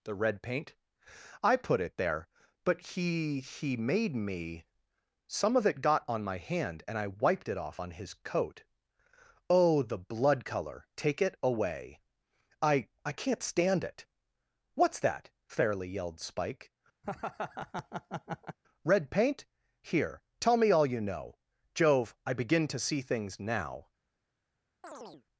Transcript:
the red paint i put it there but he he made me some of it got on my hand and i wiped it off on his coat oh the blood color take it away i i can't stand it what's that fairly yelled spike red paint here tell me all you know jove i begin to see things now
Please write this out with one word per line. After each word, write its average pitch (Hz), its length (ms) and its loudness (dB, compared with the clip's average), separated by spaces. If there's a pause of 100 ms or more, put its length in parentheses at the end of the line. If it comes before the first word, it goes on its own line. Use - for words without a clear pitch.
the 107 120 -8
red 104 260 0
paint 127 340 -6 (680)
i 240 140 6
put 143 220 2
it 87 180 -4
there 80 300 0 (360)
but - 300 -2
he 165 460 -2
he 131 380 -4
made 151 380 0
me 87 500 -6 (600)
some 226 280 0
of 214 120 4
it 139 160 0
got 151 240 4
on 110 160 -2
my 95 160 -4
hand 98 480 -4
and 110 100 -6
i 104 80 -2
wiped 110 420 0
it 101 100 -4
off 78 220 -8
on 90 140 -8
his 87 240 -12
coat - 480 -4 (880)
oh 170 320 6
the 110 160 -4
blood 117 460 2
color 73 500 -6
take - 260 0
it 190 220 2
away 87 580 -2 (600)
i 147 280 2 (140)
i 147 60 -4
can't - 320 -4
stand 175 400 0
it - 240 -12 (680)
what's 339 260 2
that 73 300 -2 (180)
fairly 101 400 -2
yelled 87 320 -6
spike - 500 -6 (2250)
red 170 240 2
paint 254 380 0 (340)
here 95 400 -2 (180)
tell 240 180 4
me 226 140 4
all 156 140 6
you 123 160 -2
know 80 380 -6 (340)
jove 139 500 4
i 131 100 -2
begin 139 340 2
to 131 120 -4
see 147 220 -2
things 110 380 -4
now 90 480 -4 (1500)